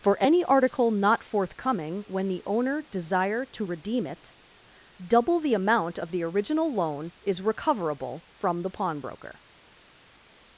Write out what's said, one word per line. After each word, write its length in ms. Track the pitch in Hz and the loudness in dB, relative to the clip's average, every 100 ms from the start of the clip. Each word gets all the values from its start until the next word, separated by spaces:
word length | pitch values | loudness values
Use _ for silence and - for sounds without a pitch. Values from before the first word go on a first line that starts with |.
For 160 | 202 202 | 2 4
any 240 | 269 349 | 4 4
article 440 | - 269 254 - 233 | 6 4 4 2 2
not 320 | 208 202 226 | 4 2 2
forthcoming 800 | - 208 185 - 262 208 151 190 208 | 0 -2 -2 -4 -2 -2 -2 -8 -6
when 200 | 190 190 | -4 -2
the 140 | 185 - | -4 -2
owner 360 | 214 254 294 294 | -2 0 -4 -6
desire 560 | 190 160 185 190 226 | -8 -2 0 0 -2
to 180 | 269 - | -6 -6
redeem 460 | 196 170 196 247 | -6 -6 -2 -2
it, 300 | 156 151 - - - - - - - - | -4 -8 -16 -20 -20 -20 -20 -20 -20 -18
double 340 | 180 233 240 339 | 2 4 4 2
the 160 | 302 | 2
amount 420 | 214 190 226 170 - | 2 4 2 0 -4
of 140 | 165 | -6
the 120 | 175 | -4
original 480 | 165 190 208 311 320 | 0 -2 0 0 0
loan 420 | 226 160 143 165 - | 0 -2 -2 -8 -6
is 180 | - 180 | -4 -2
recoverable 840 | 196 - - 247 165 143 127 139 - | -2 0 -2 0 -2 -4 -6 -10 -14
from 260 | - 196 175 | -4 -2 0
the 80 | 180 | -4
pawnbroker. 720 | - 185 151 127 - - - - - - - - - - - - - - | -2 -4 -2 -8 -12 -16 -18 -20 -20 -20 -20 -20 -20 -20 -20 -20 -20 -20